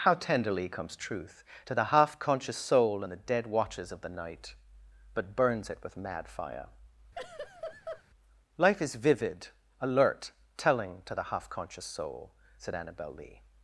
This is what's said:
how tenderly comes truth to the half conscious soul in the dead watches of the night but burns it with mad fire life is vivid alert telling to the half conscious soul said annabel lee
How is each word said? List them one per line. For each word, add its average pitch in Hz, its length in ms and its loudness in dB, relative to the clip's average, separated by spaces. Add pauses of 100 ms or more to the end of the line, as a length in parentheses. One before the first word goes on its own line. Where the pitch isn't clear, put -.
how 180 140 6
tenderly 107 520 0
comes 85 280 -8
truth - 480 -10 (220)
to 127 100 -4
the 110 160 2
half 151 280 6
conscious 131 360 0
soul 110 480 4
in 98 80 -6
the 90 140 -10
dead 117 240 0
watches 104 440 -2
of 87 100 -10
the 85 100 -8
night 85 440 -10 (600)
but 101 200 -2
burns 120 360 2
it - 120 -8
with - 140 -10
mad 92 300 -6
fire 67 420 -8 (1900)
life 196 240 4
is 147 140 -2
vivid 113 540 2 (340)
alert 131 500 2 (240)
telling 98 460 2
to - 120 -8
the 98 100 -2
half - 260 -6
conscious 90 340 -8
soul - 480 -8 (260)
said - 180 -6
annabel 85 360 -8
lee 76 320 -16 (200)